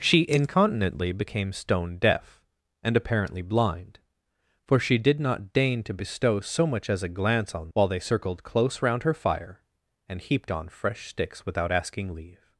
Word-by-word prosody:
She 170 -1 +7
incontinently 140 - +2
became 100 0 -4
stone 90 -2 -2
deaf; - - +2 0.4
and 115 +1 +3
apparently 105 -6 -1
blind, 105 -1 -1 0.7
for 135 - +5
she 120 +2 +3
did 145 +6 +3
not 120 -9 -2
deign 130 -4 +3
to - - -7
bestow 100 +3 0
so 165 +11 +1
much 115 - -3
as 100 -2 0
a 90 -1 -6
glance 105 +1 +1
on 80 0 -8
while 100 -2 +5
they 90 -1 -3
circled 95 -5 -2
close 120 +3 0
round 120 -1 +1
her 160 0 +3
fire, 90 - -3 0.5
and 90 -1 -9
heaped 135 +7 -2
on 80 +2 -5
fresh - - -5
sticks - - -6
without 85 0 -3
asking 90 +1 -2
leave. 80 +2 -18
105 Hz, 170 wpm, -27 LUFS, 90-120 Hz, 0.7 s, She